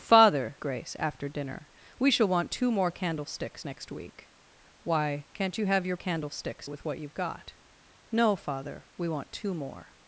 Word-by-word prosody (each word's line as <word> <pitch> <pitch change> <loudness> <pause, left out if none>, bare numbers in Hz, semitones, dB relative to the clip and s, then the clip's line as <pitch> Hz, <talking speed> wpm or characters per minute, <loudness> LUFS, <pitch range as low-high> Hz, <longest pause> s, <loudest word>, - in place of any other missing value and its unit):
"Father," 175 - +8
Grace, 135 -4 -4
after 145 -2 -2
dinner, 145 0 -7 0.3
"we 275 +2 +5
shall 225 -3 +6
want 175 -2 +1
two 250 -1 +2
more 190 -6 +2
candlesticks 165 -5 -4
next - - -9
week." - - -12 0.5
"Why, 150 -3 0
can't 195 0 -2
you 215 - +1
have 195 -1 +3
your 180 0 0
candlesticks 155 -6 -4
with 145 0 -10
what 155 0 -4
you've 150 -1 -10
got?" - - -5 0.6
"No, 225 -2 +5
father, 145 -4 -7
we 175 -1 -2
want 155 -3 -4
two 200 -3 -3
more." 140 -5 -9
165 Hz, 165 wpm, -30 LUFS, 145-195 Hz, 0.6 s, Father